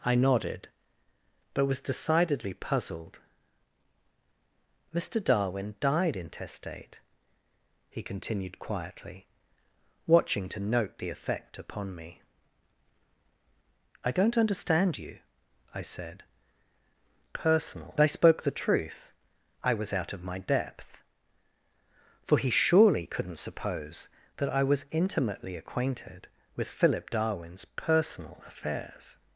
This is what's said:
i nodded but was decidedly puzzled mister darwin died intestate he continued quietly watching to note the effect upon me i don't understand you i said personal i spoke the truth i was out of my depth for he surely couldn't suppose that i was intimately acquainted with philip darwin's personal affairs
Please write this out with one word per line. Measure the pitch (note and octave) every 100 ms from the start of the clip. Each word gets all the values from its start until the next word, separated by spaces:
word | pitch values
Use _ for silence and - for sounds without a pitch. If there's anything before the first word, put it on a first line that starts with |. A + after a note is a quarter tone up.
i | B2
nodded | B2 C3 B2 F2 F2+ - _ _ _ _ _ _ _ _
but | - C#3
was | C3+
decidedly | - - - D#3+ E3+ C3+ G2+
puzzled | F#2 - C3 - E2 E2 - _ _ _ _ _ _ _ _ _ _ _ _ _ _ _ _ _
mister | E3+ - A3
darwin | - A2 G2 F#2+ G2+ G#2
died | C#3+ D3+ F#3
intestate | G2 E2 - F#2 - - D#2+ E2 - _ _ _ _ _ _ _ _ _
he | -
continued | - G2 - G#2 F#2 -
quietly | - G2 E2+ - F2+ F2+ _ _ _ _ _ _ _ _ -
watching | E3 - - F2+
to | -
note | G2+ A#2+ G#2 -
the | F2+
effect | - - A#2 - -
upon | F2 G#2+ G2
me | F2 E2 - _ _ _ _ _ _ _ _ _ _ _ _ _ _ _ _ _ _
i | B2
don't | D3+ G#3+ A#3
understand | A3 G3 - E3 F#3+ C#3+
you | D#2 E2+ _ _ _ _ _
i | G2
said | F2+ - E2+ F2+ - _ _ _ _ _ _ _ _ _
personal | _ - E3 D#3+ - - - -
i | D3+
spoke | - E3 D#3+
the | D3 -
truth | - D3+ D#2+ - - _ _ _ _ _
i | B2+
was | A2 G#2+
out | F#2+ F2+
of | F#2
my | F2+ F#2
depth | F#2 C#3 D#2+ - - - _ _ _ _ _ _ _ _ _ _ _ _
for | - C#3
he | B2+
surely | - - F3+ A3 A2+
couldn't | E2+ - F#2 E2+
suppose | - - G#2+ F2 D2+ - - _ _ -
that | C#3
i | C3
was | C#3 C#3 -
intimately | D#3+ F#3+ - A#2 - F#2+
acquainted | E2+ - C3 C3 B2+ - F#2 - _ _
with | - A2+
philip | - D#3+ G2 -
darwin's | A2 A2+ F#2+ E2+ F2+ -
personal | - - D#3+ D#3 - D#2+ - -
affairs | - D#3 C#3 - - - - _